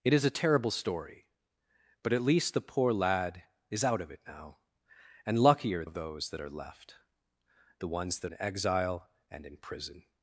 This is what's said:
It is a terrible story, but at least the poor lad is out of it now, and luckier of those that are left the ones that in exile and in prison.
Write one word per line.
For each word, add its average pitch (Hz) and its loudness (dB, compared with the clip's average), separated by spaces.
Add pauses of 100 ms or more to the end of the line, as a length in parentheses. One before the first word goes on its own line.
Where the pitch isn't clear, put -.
It - 4
is 143 4
a 135 4
terrible 135 2
story, - -6 (720)
but 113 0
at 120 0
least 151 2
the - 2
poor 127 2
lad 92 0 (260)
is 104 -2
out 120 0
of 80 -10
it 78 -16
now, 76 -16 (680)
and 110 0
luckier 117 4
of 80 -12
those 78 -8
that 80 -8
are 73 -10
left 71 -14 (840)
the 90 -6
ones 87 -4
that 87 -6
in 85 -8
exile 92 -2 (240)
and 76 -14
in - -16
prison. - -14 (180)